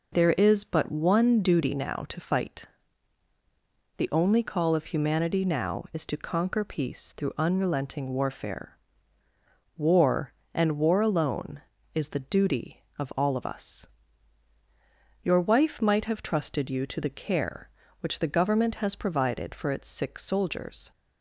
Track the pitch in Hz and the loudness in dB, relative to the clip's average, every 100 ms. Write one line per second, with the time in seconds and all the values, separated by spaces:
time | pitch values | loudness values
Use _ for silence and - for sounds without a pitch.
0 | _ 175 170 175 208 208 - 165 - 151 | _ 2 4 6 6 4 2 0 0 0
1 | 165 214 240 240 185 170 151 139 135 - | 4 4 4 4 4 4 2 -2 -4 -6
2 | - - - 139 - - - _ _ _ | -8 -12 -2 -2 -2 -12 -20 _ _ _
3 | _ _ _ _ _ _ _ _ _ - | _ _ _ _ _ _ _ _ _ -4
4 | 131 156 180 226 226 185 165 160 - 156 | 0 2 4 2 0 0 2 0 0 -2
5 | 151 156 165 190 190 143 92 87 - 156 | 0 0 0 0 0 -2 -2 -6 -6 -10
6 | - 147 - 170 185 214 208 - 127 - | -6 -8 -4 -2 -2 -2 -4 -4 -6 -6
7 | - - 143 - 160 185 190 147 139 - | -10 -6 -6 -2 0 2 0 0 -2 -6
8 | 131 131 135 - 107 87 - _ _ _ | -4 -2 -2 -2 -8 -8 -10 _ _ _
9 | _ _ _ _ _ _ _ - 156 180 | _ _ _ _ _ _ _ -2 2 4
10 | 139 120 139 _ _ - 165 147 156 190 | 4 2 -4 _ _ 0 0 2 2 4
11 | 220 185 151 101 - 139 _ _ _ 156 | 2 2 0 -2 -6 -14 _ _ _ -4
12 | 147 - 131 196 196 123 - - _ - | -2 -4 0 2 2 0 -4 -18 _ -8
13 | 139 - 143 127 - - - - - _ | -6 0 0 0 -4 -10 -14 -18 -20 _
14 | _ _ _ _ _ _ _ _ _ _ | _ _ _ _ _ _ _ _ _ _
15 | _ _ 175 180 180 233 311 - 214 208 | _ _ 2 2 4 4 4 2 2 2
16 | 220 220 - 156 - - 135 131 135 - | 0 -6 -2 -2 -2 -4 -2 -4 -4 -4
17 | 139 - - 175 95 - - _ _ _ | -6 -6 -2 -2 -2 -6 -18 _ _ _
18 | 165 - 151 170 185 214 233 - 202 - | -6 -2 0 2 2 2 0 -2 -4 -2
19 | 196 156 131 117 87 - 143 135 - - | -2 0 0 0 -6 -6 -4 -4 -4 -4
20 | 139 - - 196 190 - - - - _ | -4 -6 -4 -2 -2 -4 -8 -8 -10 _
21 | _ _ | _ _